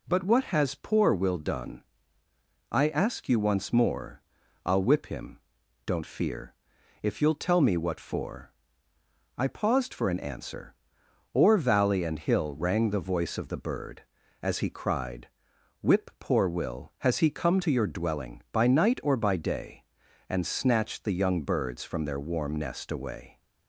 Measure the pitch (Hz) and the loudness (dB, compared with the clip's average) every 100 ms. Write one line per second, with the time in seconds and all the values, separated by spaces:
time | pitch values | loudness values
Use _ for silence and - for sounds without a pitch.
0 | - 180 180 240 - 156 139 - - 214 | 0 0 4 2 2 0 0 -2 0 4
1 | 196 95 95 90 76 69 57 - _ _ | 4 4 2 0 -2 -4 -6 -12 _ _
2 | _ _ _ _ _ _ _ 120 151 147 | _ _ _ _ _ _ _ 0 0 2
3 | 214 - - 117 104 98 - 120 110 65 | -2 -2 0 2 4 0 2 2 2 0
4 | 57 - _ _ _ _ - 95 98 147 | -8 -14 _ _ _ _ 0 2 4 2
5 | - 69 58 62 _ _ _ _ - 87 | 0 -8 -8 -16 _ _ _ _ -4 -2
6 | 80 - 82 58 60 _ _ _ _ _ | -4 -4 -4 -4 -12 _ _ _ _ _
7 | 107 - 147 156 - 180 131 87 82 80 | -4 0 0 0 0 2 4 2 -2 -4
8 | - 82 50 62 65 _ _ _ _ _ | -6 -6 -4 -10 -16 _ _ _ _ _
9 | _ _ _ - 131 - 208 262 247 - | _ _ _ -4 -4 -2 0 0 0 -2
10 | 104 87 71 62 - - - _ _ _ | -2 0 -4 -8 -10 -12 -12 _ _ _
11 | _ _ _ 123 180 214 123 104 101 98 | _ _ _ 2 4 4 4 4 4 2
12 | 85 80 - 110 78 73 87 104 113 101 | 0 -2 0 0 0 -2 0 2 2 0
13 | 85 90 85 - 76 80 82 64 55 - | 0 0 0 -4 -6 -6 -4 -6 -8 -14
14 | _ _ _ _ 92 92 98 - 104 76 | _ _ _ _ -4 -2 -4 -2 -2 -2
15 | 64 60 - _ _ _ _ _ 104 208 | -4 -8 -14 _ _ _ _ _ 2 2
16 | - _ - 123 95 87 67 60 - _ | 2 _ 0 2 2 0 -4 -6 -12 _
17 | 131 - 156 - 170 190 175 127 101 78 | 0 2 0 2 0 2 2 0 0 -2
18 | 82 76 62 58 _ 110 120 139 202 254 | -2 -2 -6 -12 _ 2 4 4 4 0
19 | 147 127 107 92 87 69 52 - _ _ | -2 0 0 0 -2 -4 -6 -16 _ _
20 | _ _ _ 92 85 - 127 117 107 - | _ _ _ -2 -2 -2 2 2 0 -4
21 | - 90 95 90 71 82 65 62 - 87 | -4 0 2 0 0 -2 -2 -8 -6 -4
22 | 76 71 73 82 73 76 71 - - 71 | -2 -4 -4 -4 -2 -2 -4 -8 -8 -8
23 | 65 57 62 _ _ _ | -6 -10 -14 _ _ _